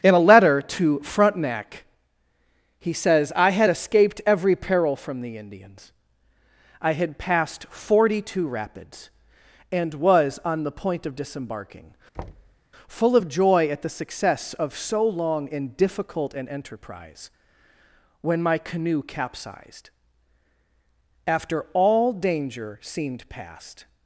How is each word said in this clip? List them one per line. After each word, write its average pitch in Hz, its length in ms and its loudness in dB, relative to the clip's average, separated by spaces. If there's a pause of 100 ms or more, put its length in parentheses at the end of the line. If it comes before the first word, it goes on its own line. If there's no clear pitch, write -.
In 185 120 8
a 175 40 8
letter 175 420 8
to 147 400 0
Frontenac 165 840 -2 (920)
he 170 140 -4
says: 156 420 2
"I 180 160 4
had 208 180 4
escaped 202 580 2
every 190 300 4
peril 170 400 0
from 131 240 -10
the 120 160 -10
Indians; 98 560 -18 (920)
I 160 120 0
had 156 240 -2
passed - 480 -2
forty 214 560 2
two 180 260 -4
rapids, 107 600 -10 (640)
and 170 200 -2
was 151 520 4
on 160 180 -2
the 147 80 -4
point 175 340 -6
of 135 100 -6
disembarking, 107 800 -10 (920)
full 247 300 2
of 202 120 0
joy 170 420 2
at 143 120 -6
the 160 80 -6
success - 640 -4
of 147 240 -6
so 220 260 -4
long 165 460 -2
and 139 260 -8
difficult 170 600 -2
an 131 120 -10
enterprise, 101 840 -16 (920)
when 165 180 -2
my 165 200 0
canoe 165 420 -4
capsized - 880 -12 (1400)
after 160 380 -2 (100)
all 220 380 4
danger 139 720 -4
seemed 135 460 -8
past. - 560 -18 (200)